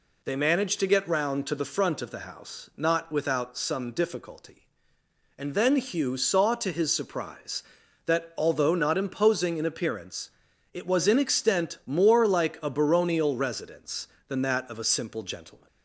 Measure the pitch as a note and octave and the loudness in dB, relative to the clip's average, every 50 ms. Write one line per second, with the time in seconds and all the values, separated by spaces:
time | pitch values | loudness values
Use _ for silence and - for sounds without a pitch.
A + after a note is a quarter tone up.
0 | _ _ _ _ _ C#3 C3+ C3+ D3 D3+ E3 F#3 G#3 F#3 - - G3+ F#3 G3 G3 | _ _ _ _ _ -6 -2 0 2 2 2 2 2 -2 0 -2 2 4 4 2
1 | F#3+ E3+ E3 D3+ D3 C#3+ C#3 C#3 C#3 - D3+ C3+ C#3+ - - G3+ G3 F3+ D3+ - | 4 0 -2 0 0 0 -2 -2 -2 -2 -2 -4 -4 -4 0 0 2 2 2 -2
2 | B2+ A2 - G2+ - F3 D#3+ - - - - - - - _ - D3 D#3+ E3 D#3+ | -6 -8 -8 -10 -10 -12 -14 -14 -16 -14 -14 -16 -16 -18 _ -2 0 2 2 0
3 | - - D3+ D3 - C#3+ C3+ B2+ B2 - - - - - D3+ C3 B2+ A#2+ A2+ - | -2 -2 -4 -2 0 0 -2 -2 -2 -6 -8 -8 -6 -4 -4 -4 -4 -4 -2 -2
4 | F3 - - A#2 - - D#2 C#2+ - - - _ _ _ _ _ _ _ _ _ | -2 -2 -2 -10 -10 -12 -18 -18 -20 -20 -20 _ _ _ _ _ _ _ _ _
5 | _ _ _ _ _ _ _ - C#3+ C#3+ C#3 G3 A3+ B3+ C#4+ C4+ - - - E3+ | _ _ _ _ _ _ _ -8 -8 -4 0 2 4 4 4 2 0 -2 -4 -2
6 | C#3+ B2+ B2+ B2+ - - - F#3+ G3 A3 A#3+ A#3 - G3 D3+ E3 D#3+ D3 - - | -2 -2 -2 -2 -2 2 4 4 4 4 0 -2 -4 -4 -2 -2 -2 -2 -2 -4
7 | C3 - - C3 G2+ E2 C#2+ - - - - - - - - _ _ _ _ _ | -4 -6 -8 -8 -8 -8 -12 -16 -14 -10 -10 -10 -12 -14 -20 _ _ _ _ _
8 | _ - E3 E3 E3 - - - D#3 E3 D#3 C3+ D3 D3+ F3+ F3+ D3+ D3+ D#3+ F#3 | _ 0 0 0 0 -6 -4 0 0 2 2 4 4 4 4 2 2 2 2 0
9 | G3+ F#3+ - - G#3 A3 A3 D#3 F3 E3+ E3+ D#3+ D3+ E3 D#3+ - F3+ D3+ A2+ F#2+ | -2 -4 0 4 4 4 6 4 0 -2 0 -2 -2 -4 -2 -2 -2 -2 -2 -4
10 | E2+ F#2 - - - - _ _ _ _ _ _ _ _ _ F3 - E3+ F#3 F3+ | -10 -12 -12 -12 -12 -12 _ _ _ _ _ _ _ _ _ -10 -2 0 0 2
11 | D3 F#3+ A3 C4+ C#4 B3+ - - - A3 G3 F3+ E3 D#3+ - - _ - C#3 E3 | 4 4 4 4 2 2 -2 2 2 2 2 2 0 -2 -6 -16 _ -4 0 4
12 | F#3+ G#3+ A3+ A#3+ A3+ G#3 F#3+ F3 E3 D#3+ - - - D3 B2+ C#3+ D3+ D3 E3 F3 | 6 6 6 6 4 4 2 2 0 0 -4 -4 -6 -4 0 2 2 4 4 2
13 | F3 F3 E3 D#3+ D#3 D3 C3+ A#2 C3+ B2+ A2 - F2+ D#2 D#2 - _ - - - | 2 2 0 2 2 0 0 0 -2 -2 -4 -6 -10 -12 -16 -18 _ -10 -10 -10
14 | - _ _ _ _ _ C#3 C3 C3 C3+ C3 B2+ C3 - A#2 A2 A2+ - - - | -10 _ _ _ _ _ -2 0 0 2 0 0 -2 -6 -10 -6 -2 -2 -2 -2
15 | A#2+ G#2+ - A2 G2+ F2+ G#2 F2 E2 - - - _ _ _ _ | -4 -6 -8 -8 -8 -8 -10 -10 -12 -18 -20 -20 _ _ _ _